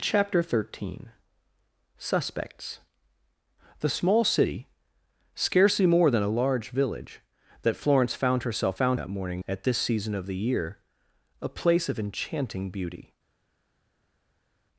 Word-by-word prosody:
CHAPTER 200 -3 +3
thirteen 120 -11 -4 0.9
SUSPECTS - - -4 1.0
The 150 - +1
small 200 +10 +3
city, - - +2 0.7
scarcely 195 +1 +4
more 170 -2 +6
than 115 -6 +2
a 105 +3 -1
large 125 -1 0
village, 135 -1 -3 0.4
that - - +1
Florence 130 -5 +2
found 125 -1 +1
herself 110 -5 -2
found 125 +5 +1
that 125 - -5
morning 90 -2 -5
at 95 0 -5
this 125 +1 +1
season 110 -3 -1
of 95 -2 -6
the 95 - -5
year, 95 -4 -2 0.6
a - - -4
place 170 0 +1
of - - -2
enchanting 105 - -4
beauty. 90 -3 -8
125 Hz, 120 wpm, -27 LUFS, 100-150 Hz, 1.0 s, more